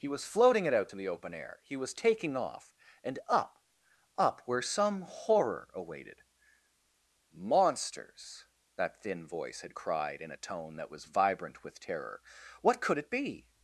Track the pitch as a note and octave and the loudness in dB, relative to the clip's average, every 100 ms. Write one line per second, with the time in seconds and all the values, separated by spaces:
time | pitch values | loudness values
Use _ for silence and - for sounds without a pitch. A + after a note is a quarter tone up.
0 | C#3 C#3 - G3+ B3+ A3+ E3 A#2 F#2+ G2 | -4 -6 -2 6 8 8 4 4 2 -4
1 | F#2+ E2+ F2+ E2+ C2 - _ C#3 C3 - | -4 -4 -6 -10 -12 -14 _ -6 -6 2
2 | A#3 A3 E3 C3 F#2+ - - _ - - | 2 2 -2 -2 -4 -6 -18 _ -20 -10
3 | - - - B3 - _ _ _ _ _ | -8 -8 0 0 0 _ _ _ _ _
4 | _ - D#3 - - B2 - - G#3 G3 | _ 2 2 2 -2 -2 0 2 2 0
5 | F3 - - G#3+ B2+ D2 - F#2 E2+ D2 | -8 -10 4 4 4 -2 -8 -10 -8 -12
6 | A#1 - _ _ _ _ _ _ _ _ | -14 -20 _ _ _ _ _ _ _ _
7 | _ _ _ D#2+ G2 E3 F3+ B2+ - - | _ _ _ -12 2 4 4 2 -8 -10
8 | - - - - - _ _ - F2 _ | -16 -18 -18 -18 -20 _ _ -4 -4 _
9 | G#2+ F2 D#2+ E2 B1+ - - - G2+ D#2+ | -8 -6 -6 -6 -6 -8 -12 -8 -4 -2
10 | D2 C#2+ D#2+ C#2 - F#2 D#2+ D#2 D2 D2+ | -2 -6 -12 -12 -10 -8 -8 -10 -12 -12
11 | - G2+ G2 F#2 D#2 - - - - E2 | -2 4 4 2 -6 -12 -16 -14 -8 -6
12 | A#1 G1+ - - - - G#3+ A#3+ - D3 | -6 -12 -18 -20 -20 0 2 2 2 0
13 | D3 B3 C4 G2+ _ _ | 0 -4 -4 -8 _ _